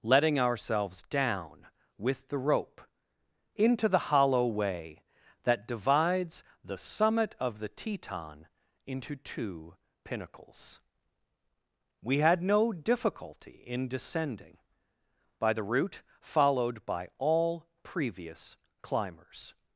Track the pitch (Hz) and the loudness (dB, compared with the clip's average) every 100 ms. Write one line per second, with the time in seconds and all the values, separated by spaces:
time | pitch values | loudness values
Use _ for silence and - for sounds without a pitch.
0 | 110 135 156 147 123 120 - 107 101 92 | 4 4 4 2 2 0 -2 -2 -2 -8
1 | - 143 131 98 80 78 - _ _ - | -6 -2 0 -2 -6 -16 -20 _ _ -4
2 | 110 135 _ 143 135 131 - - - _ | -2 -2 _ -4 2 0 0 -16 -20 _
3 | _ _ _ _ _ - 220 240 214 180 | _ _ _ _ _ 2 4 4 4 2
4 | - 147 139 127 123 104 101 87 80 76 | 4 4 6 4 2 2 -2 -2 -8 -16
5 | _ _ _ _ - 120 113 117 107 143 | _ _ _ _ 0 0 0 -2 4 4
6 | 165 185 175 - - _ - 98 - - | 4 0 -4 -10 -18 _ -10 -8 -8 0
7 | 214 226 220 - 127 107 107 - 220 - | 2 2 -2 -2 -4 -4 -8 -6 -8 -8
8 | - 90 80 76 80 _ _ _ - 131 | -6 -8 -8 -14 -20 _ _ _ -10 -8
9 | 127 143 - - 110 85 80 87 _ _ | -6 -10 -8 -6 -6 -6 -12 -20 _ _
10 | - 117 92 - - - - - _ _ | -8 -8 -8 -14 -20 -18 -18 -18 _ _
11 | _ _ _ _ _ _ _ _ _ _ | _ _ _ _ _ _ _ _ _ _
12 | 104 139 156 175 185 208 233 180 147 240 | -2 4 4 4 4 4 2 0 0 2
13 | 220 - - - - - - 123 131 127 | 0 -2 -14 -14 -20 -18 -6 -4 -2 -6
14 | - 160 156 110 80 82 _ _ _ _ | -4 -4 -4 -6 -12 -20 _ _ _ _
15 | _ _ _ _ 110 110 101 123 185 - | _ _ _ _ 0 0 0 0 0 -6
16 | _ _ - 156 143 135 120 117 - 87 | _ _ -2 4 4 4 0 -4 -4 -4
17 | 90 _ 143 165 170 170 _ _ - 185 | -6 _ 0 2 0 -4 _ _ -8 -4
18 | 131 92 82 82 - - _ _ - 123 | -4 -4 -12 -12 -16 -18 _ _ -4 -2
19 | 98 82 - - - _ _ | -2 -8 -20 -20 -20 _ _